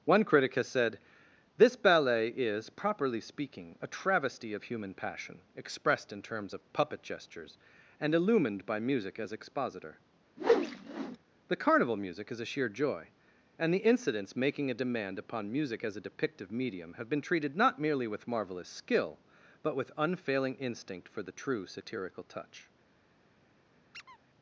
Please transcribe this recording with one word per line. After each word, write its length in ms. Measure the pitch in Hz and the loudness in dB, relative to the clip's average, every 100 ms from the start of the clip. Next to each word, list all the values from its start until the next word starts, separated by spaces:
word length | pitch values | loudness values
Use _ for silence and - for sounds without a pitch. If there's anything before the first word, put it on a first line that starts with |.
One 180 | - 196 | 6 6
critic 320 | 175 147 131 | 8 6 6
has 120 | - 120 | 0 0
said: 300 | 127 117 110 - - - - _ - | 2 2 0 -18 -20 -20 -20 _ 8
"This 180 | 240 | 8
ballet 540 | 247 202 170 135 117 113 | 8 6 8 6 4 2
is, 420 | 117 117 104 110 | 0 0 0 -6
properly 500 | - 202 208 139 113 | -4 -4 0 -2 -2
speaking, 560 | - - 139 - 85 82 | -6 -8 -8 -8 -16 -14
a 60 | 143 | -12
travesty 640 | - 185 185 135 - 113 | -4 0 2 0 -6 -8
of 120 | 104 | -8
human 320 | - 117 98 | -6 -6 -6
passion, 480 | 92 101 82 - 87 _ | -6 -8 -8 -12 -16 _
expressed 560 | - - - 156 135 - | -16 -12 -2 0 0 -2
in 120 | 104 | -12
terms 320 | - 113 98 | -8 -6 -6
of 180 | - _ | -10 _
puppet 320 | - 147 104 | -2 0 -2
gestures 540 | - 85 - 87 78 - - - - _ | -8 -10 -10 -14 -16 -18 -20 -20 -20 _
and 160 | 151 | 2
illumined 500 | 165 185 226 127 98 | 4 6 4 4 0
by 140 | 92 107 | -4 -2
music 400 | 117 139 95 101 | 0 0 -2 -8
as 140 | 104 | -8
expositor. 680 | 110 - 147 120 92 80 - _ _ _ - 415 440 - - - - - - _ _ _ | -8 -8 -4 -4 -6 -14 -18 _ _ _ -4 4 4 2 -8 -12 -10 -10 -12 _ _ _
The 80 | 185 | 0
carnival 400 | - 311 147 104 | 4 4 4 0
music 340 | 95 87 107 | -4 -8 -10
is 80 | 117 | -8
a 60 | |
sheer 240 | 117 143 123 | -6 -2 -2
joy, 420 | 101 143 90 80 _ _ _ _ - | 0 -2 -2 -10 _ _ _ _ -2
and 160 | 165 | 0
the 100 | 180 | 4
incidents 520 | 220 247 - 107 98 123 | 4 4 2 -2 -4 0
making 340 | 135 143 139 | 0 0 -4
a 100 | 113 | -2
demand 380 | 127 120 98 98 | -2 0 -4 -6
upon 320 | - 117 104 | -6 -6 -4
music 320 | 131 147 107 | -4 -2 -4
as 140 | 113 101 | -4 -6
a 40 | |
depictive 520 | 98 - 156 - 95 | -12 -4 -4 -4 -8
medium 420 | 113 127 92 82 | -4 -4 -4 -12
have 140 | 85 117 | -12 -4
been 120 | 143 | -4
treated 360 | - 175 147 151 | 0 -2 -2 2
not 240 | 254 - | 2 2
merely 260 | 151 143 117 | -2 0 -2
with 220 | 104 - | -4 -4
marvelous 400 | 117 95 90 82 | -4 -2 -6 -10
skill, 500 | - - 226 90 76 _ - - - | -16 0 2 2 -8 _ -20 -20 -6
but 100 | 156 | -4
with 160 | 135 123 - | -2 -4 0
unfailing 560 | 156 180 - 135 131 131 | 0 0 0 0 0 -2
instinct 500 | 131 110 - 92 - | -6 -6 -10 -12 -10
for 160 | - | -10
the 80 | 92 | -8
true 340 | - - 117 90 | -8 -4 -4 -4
satirical 560 | - - 107 92 - | -12 -10 -8 -8 -10
touch. 480 | - - - - - _ _ _ _ _ _ _ _ _ _ _ _ - 1077 960 _ _ | -12 -12 -12 -18 -20 _ _ _ _ _ _ _ _ _ _ _ _ -20 -20 -20 _ _